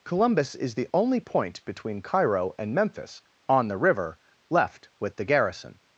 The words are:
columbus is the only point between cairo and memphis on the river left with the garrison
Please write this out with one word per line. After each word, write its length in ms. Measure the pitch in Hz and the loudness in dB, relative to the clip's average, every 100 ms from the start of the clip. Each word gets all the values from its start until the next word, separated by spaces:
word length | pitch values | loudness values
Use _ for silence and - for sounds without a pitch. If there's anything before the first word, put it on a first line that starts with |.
columbus 520 | - 180 233 190 139 | -4 2 4 4 0
is 200 | - 135 | -4 -4
the 160 | 113 123 | -4 0
only 280 | 170 240 254 | 2 2 0
point 440 | - 165 95 - | 0 0 0 -6
between 380 | - 101 110 101 | -12 -8 -6 -8
cairo 520 | - 190 147 98 92 - | -2 2 2 2 0 -4
and 180 | 107 | -4
memphis 460 | 147 214 - - - _ _ - | 0 -2 -4 -14 -18 _ _ 2
on 200 | 131 113 | 2 2
the 80 | 98 | 2
river 420 | 175 117 82 - _ _ _ | 2 2 -4 -10 _ _ _
left 400 | 151 92 - - _ | 0 0 -6 -20 _
with 180 | 104 - | -6 -4
the 80 | |
garrison 540 | 104 143 104 90 60 - _ | 0 2 0 -4 -18 -20 _